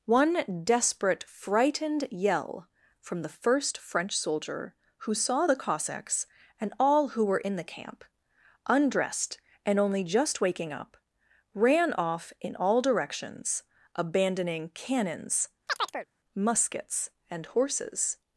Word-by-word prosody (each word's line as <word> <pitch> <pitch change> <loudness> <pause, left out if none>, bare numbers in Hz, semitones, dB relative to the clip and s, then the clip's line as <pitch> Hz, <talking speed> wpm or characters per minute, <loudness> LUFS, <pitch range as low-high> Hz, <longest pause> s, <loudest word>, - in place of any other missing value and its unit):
One 250 - +3
desperate, 205 -4 +3
frightened 285 +7 0
yell 205 -2 -1 0.3
from 180 -3 -7
the 155 - -7
first 260 - +1
French 195 +4 -2
soldier 155 0 -4 0.2
who 220 - -3
saw 255 +9 +2
the 275 - +5
Cossacks, - - -2 0.3
and 215 -2 -5
all 285 +2 +5
who 225 -1 0
were 195 -2 +2
in 195 0 -4
the 170 - -5
camp, - - -14 0.6
undressed 275 0 +2 0.3
and 205 -1 +3
only 195 -1 +2
just 225 - +1
waking 175 -5 -1
up, 135 - -12 0.6
ran 290 +10 +5
off 165 -1 -3
in - - -7
all 205 +7 +3
directions, 265 0 -1 0.3
abandoning 175 -2 -1
cannons, 250 +7 -1 0.9
muskets, 230 - +1 0.2
and 170 -3 -9
horses. 280 - 0
210 Hz, 120 wpm, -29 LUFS, 180-265 Hz, 0.9 s, the